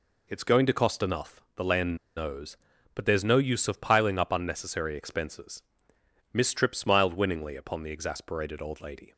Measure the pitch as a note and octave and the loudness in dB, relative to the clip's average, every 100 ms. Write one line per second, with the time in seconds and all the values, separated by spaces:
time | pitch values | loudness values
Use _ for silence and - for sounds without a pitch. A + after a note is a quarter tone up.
0 | _ _ _ G#2 - B2 C3 - A2+ - | _ _ _ -8 4 4 6 4 0 2
1 | F#2+ E2 - - _ - F#2 F2+ F2 E2+ | -2 -2 -8 -18 _ -6 0 2 2 -2
2 | _ - D#2 C#2 D2 - _ _ _ - | _ -6 -6 -6 -12 -18 _ _ _ -4
3 | G2+ G#2 G#2 B2+ C3+ A#2+ - G2+ - A2 | 2 2 4 2 2 0 -2 -4 4 4
4 | A2 F#2+ F2 F2+ F2 D#2+ F#2 F#2 D#2+ D2+ | 6 2 0 0 -2 -6 -6 -4 -4 -6
5 | - - D#2 - - - _ _ _ _ | -6 -6 -6 -10 -16 -16 _ _ _ _
6 | _ _ _ A2 A#2+ - B2+ - - G2 | _ _ _ -2 0 2 0 0 4 4
7 | F#2+ E2+ G2 E2 D2+ C#2 - D#2+ D#2 D#2 | 4 2 0 0 -6 -10 -8 -8 -6 -6
8 | E2 D2 - E2 D#2 D#2 D#2 D2+ D#2 C#2 | -6 -6 -8 -6 -6 -6 -8 -8 -10 -14
9 | - | -16